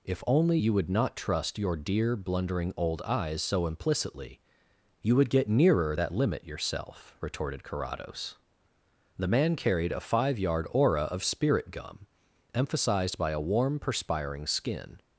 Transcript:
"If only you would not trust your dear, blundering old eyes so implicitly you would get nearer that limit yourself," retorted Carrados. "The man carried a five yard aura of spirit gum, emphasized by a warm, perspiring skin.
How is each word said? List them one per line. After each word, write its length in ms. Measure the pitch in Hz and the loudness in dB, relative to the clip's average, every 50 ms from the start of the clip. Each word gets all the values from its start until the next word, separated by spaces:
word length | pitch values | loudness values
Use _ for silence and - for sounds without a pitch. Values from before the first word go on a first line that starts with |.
| _ | _
"If 200 | - 92 - - | -4 -6 -4 0
only 320 | - 127 151 165 170 170 | 2 4 4 4 4 4
you 180 | 165 104 113 | 4 4 4
would 160 | 104 98 85 80 | 4 2 2 2
not 280 | 92 107 127 - - | 2 2 2 0 -2
trust 420 | - - - 90 80 - - - - | -6 -2 0 0 0 0 -4 -4 -2
your 160 | 104 92 85 | -2 -2 -2
dear, 400 | 76 76 - 98 107 113 117 120 | -2 -2 0 0 2 2 0 -2
blundering 580 | 107 92 92 90 90 92 90 92 90 85 90 - | -2 -2 -2 0 0 0 0 0 0 0 -2 -2
old 240 | - 85 82 82 80 | 0 0 0 0 -2
eyes 400 | - - 120 123 85 78 78 78 | -2 -2 -2 -2 -2 -2 -4 -4
so 240 | - - 101 92 85 | -2 0 0 0 0
implicitly 720 | 82 82 - - 156 147 - - - - - 67 64 65 _ _ _ _ _ _ _ _ _ _ _ _ _ | 0 -2 -2 -2 0 0 0 -2 -6 -8 -10 -12 -12 -14 _ _ _ _ _ _ _ _ _ _ _ _ _
you 140 | - 107 120 | 0 4 4
would 160 | 131 139 117 | 4 4 4
get 180 | 135 135 - 107 | 4 2 4 4
nearer 460 | 107 123 160 185 143 92 80 76 76 | 4 6 6 6 6 4 2 0 0
that 180 | 78 85 - | 0 -2 0
limit 320 | 85 104 139 107 76 - - | 0 0 0 0 0 -4 -6
yourself," 720 | - 76 - - - - - - - - - - - - _ | -10 -8 -6 -4 -4 -4 -6 -8 -10 -14 -18 -20 -20 -10 _
retorted 420 | - 76 - - 78 71 69 69 - | -8 -8 -4 -4 -4 -4 -6 -8 -8
Carrados. 760 | - - 71 67 65 69 - - - - - - - - _ _ _ _ _ _ _ _ _ _ _ _ _ _ _ _ | -6 -6 -4 -4 -4 -6 -8 -8 -12 -10 -10 -10 -12 -12 _ _ _ _ _ _ _ _ _ _ _ _ _ _ _ _
"The 100 | - 92 | -4 0
man 280 | 87 107 127 151 165 170 | 2 2 2 2 2 0
carried 360 | - - 113 92 85 82 87 | 0 2 2 2 2 0 0
a 100 | 67 - | -2 -4
five 380 | - - - 113 127 143 135 107 | -2 0 0 2 2 0 0 0
yard 280 | 95 87 82 82 82 - | 0 0 0 0 -2 0
aura 320 | - 131 143 117 82 73 76 | 2 4 4 4 4 2 0
of 200 | - 90 95 - | -2 -4 -4 -4
spirit 480 | - - _ - 151 123 80 - 92 | -4 -2 _ 2 2 2 2 0 -4
gum, 360 | - 78 - - - - - _ _ _ _ _ _ _ _ _ - | -12 -12 -12 -12 -16 -18 -20 _ _ _ _ _ _ _ _ _ -2
emphasized 640 | 117 139 - - 147 - 123 104 98 92 92 - | -2 0 0 -2 -2 0 2 2 2 0 -2 -2
by 140 | - 82 80 | -2 -2 0
a 100 | 78 76 | 0 -2
warm, 380 | 76 82 104 117 127 139 147 147 | 0 2 2 2 2 2 -2 -2
perspiring 680 | - - 120 - - - 82 78 73 71 71 71 76 | -4 -4 -4 -4 -2 -2 -2 -2 -2 -4 -6 -6 -4
skin. 520 | - - - - 127 101 69 50 - - - _ _ _ | -4 -4 -4 -4 -4 -6 -6 -8 -12 -18 -20 _ _ _